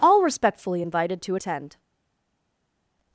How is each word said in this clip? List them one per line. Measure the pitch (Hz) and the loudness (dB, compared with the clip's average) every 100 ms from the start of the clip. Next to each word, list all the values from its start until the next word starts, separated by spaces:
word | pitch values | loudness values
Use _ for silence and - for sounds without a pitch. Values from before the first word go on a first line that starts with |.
All | 330 403 | 6 6
respectfully | 349 - 214 - 190 175 | 4 2 -2 -2 -6 -6
invited | 170 170 170 180 | -4 -2 -4 -6
to | - | -6
attend." | 185 180 147 143 _ _ _ _ _ _ _ _ _ _ _ _ _ _ | -6 -6 -8 -10 _ _ _ _ _ _ _ _ _ _ _ _ _ _